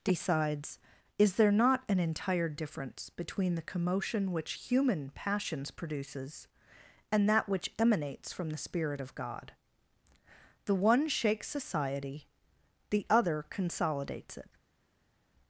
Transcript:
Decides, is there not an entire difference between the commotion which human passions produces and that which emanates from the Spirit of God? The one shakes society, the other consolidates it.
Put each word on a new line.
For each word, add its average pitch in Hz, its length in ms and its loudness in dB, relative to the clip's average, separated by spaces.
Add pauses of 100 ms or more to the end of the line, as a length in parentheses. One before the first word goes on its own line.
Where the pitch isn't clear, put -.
Decides, 156 760 0 (400)
is 208 160 6
there 208 160 6
not 240 360 4
an 190 120 2
entire 170 500 0
difference 147 600 -8
between 175 440 -2
the 165 60 -4
commotion 185 680 -2
which 165 220 -2
human 233 640 0
passions 196 560 -4
produces 143 760 -8 (640)
and 202 180 4
that 214 200 4
which 190 300 -2
emanates 185 540 2
from 160 180 -4
the 156 60 -4
Spirit 147 440 -4
of 131 140 -8
God? 123 380 -8 (1120)
The 202 80 2
one 226 340 4
shakes 214 400 0
society, 139 760 -4 (640)
the - 200 2
other 180 380 4
consolidates 147 920 -4
it. - 120 -16 (1000)